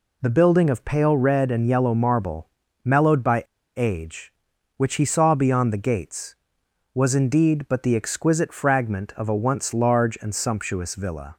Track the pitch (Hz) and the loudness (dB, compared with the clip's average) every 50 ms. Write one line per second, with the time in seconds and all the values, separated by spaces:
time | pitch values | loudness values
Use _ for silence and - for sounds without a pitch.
0 | _ _ _ _ - 123 117 160 170 175 170 180 170 151 123 - _ - 143 151 | _ _ _ _ -4 0 2 4 4 6 6 4 4 2 0 -2 _ -4 -2 0
1 | 151 151 151 135 127 135 139 139 135 123 120 113 117 120 127 127 127 120 113 113 | 2 2 2 2 2 2 2 2 0 0 0 0 0 0 2 2 2 2 0 0
2 | 120 120 123 117 98 90 78 78 - _ _ _ _ _ _ _ _ 123 135 143 | 2 2 0 0 -2 -4 -8 -10 -12 _ _ _ _ _ _ _ _ 2 2 4
3 | 151 156 156 139 113 127 120 117 - _ _ _ _ _ _ 127 120 113 95 82 | 4 4 2 2 2 0 0 0 -2 _ _ _ _ _ _ -2 -2 -2 -2 -4
4 | 80 80 - - - _ _ _ _ _ _ _ _ _ _ _ 135 131 - - | -8 -12 -14 -18 -20 _ _ _ _ _ _ _ _ _ _ _ -4 -2 0 -2
5 | 147 - - 165 160 160 160 135 139 131 127 127 123 117 107 98 101 127 120 95 | -2 0 2 2 2 2 4 2 2 2 2 2 2 0 -2 -2 -2 -2 -2 -2
6 | 76 _ - - - - _ _ _ _ _ _ _ _ _ _ _ _ _ 127 | -4 _ -14 -14 -14 -16 _ _ _ _ _ _ _ _ _ _ _ _ _ 0
7 | 135 131 131 143 135 123 131 156 165 160 156 147 143 _ 127 127 - 127 117 110 | 0 2 2 0 0 2 2 2 2 2 2 0 -2 _ -4 -2 0 0 0 0
8 | - - - - - 160 165 160 165 - - - - 139 135 131 123 110 104 95 | -2 -6 -10 -2 0 0 2 2 -2 -4 -6 -4 0 0 2 0 0 -2 -4 -6
9 | 101 - - - 110 107 107 104 110 127 139 113 - - - 117 120 120 120 120 | -6 -10 -8 -6 -4 -2 -2 -2 0 -2 -2 -2 -6 -6 -2 0 2 2 2 2
10 | 120 117 110 - - 107 101 - - 127 110 104 - - 104 92 87 87 - 95 | 2 0 -4 -6 -10 -8 -8 -4 -4 -4 -4 -4 -6 -6 -6 -6 -6 -8 -8 -8
11 | 98 92 82 73 69 71 73 | -8 -8 -8 -8 -12 -14 -16